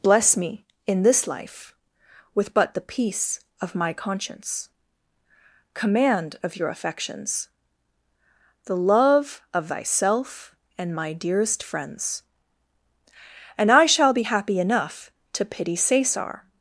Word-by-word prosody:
Bless 205 +2 +7
me 205 +2 -6 0.2
in 190 -2 0
this 250 +2 +6
life - - -11 0.6
with 205 0 -2
but - - +3
the - - -5
peace 225 -7 -2 0.2
of 185 0 -7
my 170 -2 -2
conscience, 195 +3 -6 1.0
command 215 - +1
of - - -6
your - - -3
affections, - - -5 1.2
the 190 - -3
love 265 +10 +4
of 175 -2 -3
thyself 215 +8 -1 0.2
and 175 -2 -6
my 160 -1 -5
dearest 195 +7 -1
friends, - - -6 1.3
and 210 +2 +3
I 300 +5 +10
shall 305 -4 +6
be 245 -2 0
happy 210 -4 -1
enough 210 +7 -2 0.2
to 205 - -2
pity 170 -4 -6
Cæsar! 255 +8 +1
205 Hz, 120 wpm, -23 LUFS, 180-245 Hz, 1.3 s, I